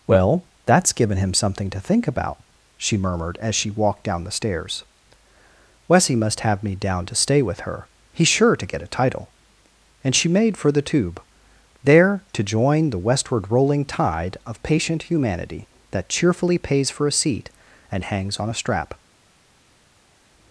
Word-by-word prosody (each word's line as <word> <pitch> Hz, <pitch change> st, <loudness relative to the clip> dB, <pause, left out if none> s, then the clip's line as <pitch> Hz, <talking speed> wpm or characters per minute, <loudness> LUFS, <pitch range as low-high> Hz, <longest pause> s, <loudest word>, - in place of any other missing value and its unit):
"Well, 95 Hz, -, +4 dB, 0.2 s
that's 180 Hz, -1 st, +5 dB
given 105 Hz, -5 st, 0 dB
him 95 Hz, -1 st, -1 dB
something 100 Hz, 0 st, 0 dB
to 100 Hz, 0 st, -8 dB
think 220 Hz, -, 0 dB
about," -, -, -5 dB, 0.3 s
she 115 Hz, -, 0 dB
murmured, 90 Hz, -3 st, -4 dB
as 110 Hz, -1 st, -3 dB
she 110 Hz, 0 st, +1 dB
walked 100 Hz, -1 st, -2 dB
down 85 Hz, 0 st, -4 dB
the -, -, -12 dB
stairs. -, -, -4 dB, 1.0 s
"Wessie 180 Hz, -6 st, +6 dB
must 110 Hz, -1 st, 0 dB
have 105 Hz, -2 st, -1 dB
me 100 Hz, -2 st, -4 dB
down 95 Hz, -2 st, -4 dB
to 120 Hz, -, -11 dB
stay 140 Hz, +5 st, +4 dB
with 125 Hz, -, -4 dB
her. -, -, -10 dB, 0.2 s
He's 165 Hz, -2 st, +4 dB
sure 225 Hz, +6 st, +6 dB
to 100 Hz, -, -8 dB
get -, -, -8 dB
a -, -, -14 dB
title;" -, -, -2 dB, 0.7 s
and 130 Hz, -2 st, +1 dB
she 170 Hz, -, +4 dB
made 205 Hz, +2 st, +3 dB
for 145 Hz, -1 st, +2 dB
the 145 Hz, 0 st, +1 dB
Tube, 120 Hz, -, -2 dB, 0.6 s
there 185 Hz, +7 st, +6 dB
to 115 Hz, -2 st, -2 dB
join 140 Hz, +9 st, +2 dB
the 90 Hz, -, -6 dB
westward 120 Hz, -4 st, 0 dB
rolling 140 Hz, +3 st, +3 dB
tide 90 Hz, -, -3 dB
of 115 Hz, -2 st, -12 dB
patient 160 Hz, 0 st, 0 dB
humanity 135 Hz, -, -4 dB, 0.2 s
that -, -, -5 dB
cheerfully 175 Hz, 0 st, +2 dB
pays 140 Hz, -4 st, 0 dB
for 145 Hz, -, -3 dB
a 145 Hz, -, 0 dB
seat -, -, 0 dB, 0.4 s
and 95 Hz, -2 st, -5 dB
hangs 100 Hz, 0 st, -4 dB
on 105 Hz, -, -4 dB
a 115 Hz, -, -4 dB
strap. -, -, -3 dB
120 Hz, 170 wpm, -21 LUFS, 100-155 Hz, 1.0 s, Wessie